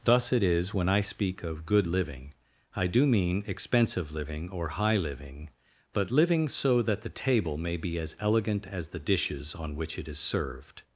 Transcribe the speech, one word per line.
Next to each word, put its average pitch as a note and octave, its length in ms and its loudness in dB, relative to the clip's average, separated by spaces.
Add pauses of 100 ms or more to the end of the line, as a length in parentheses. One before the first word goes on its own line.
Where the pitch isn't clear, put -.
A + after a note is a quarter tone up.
Thus B2 300 4
it A#2+ 80 4
is, F2+ 320 2
when F2+ 160 2
I G2+ 120 4
speak - 420 -2
of D#2+ 220 -6
"good G#2 200 4
living," D2 480 -2 (420)
I F#2 120 0
do A2 180 4
mean G2 400 2
expensive G2+ 680 0
living D2+ 380 -4
or E2+ 200 -4
high G#2+ 280 0
living, C#2+ 540 -6 (420)
but G2 160 0
living D#3+ 400 2
so B2 320 2
that G#2 220 0
the - 60 -8
table E2+ 480 0
may E2+ 200 -2
be E2 220 -2
as D#2+ 200 -4
elegant G#2+ 460 0
as F2+ 220 -6
the - 120 -8
dishes D2 540 -2
on D#2 220 -6
which D#2 240 -4
it D2+ 80 -8
is D2 100 -6
served. C2+ 640 -4 (140)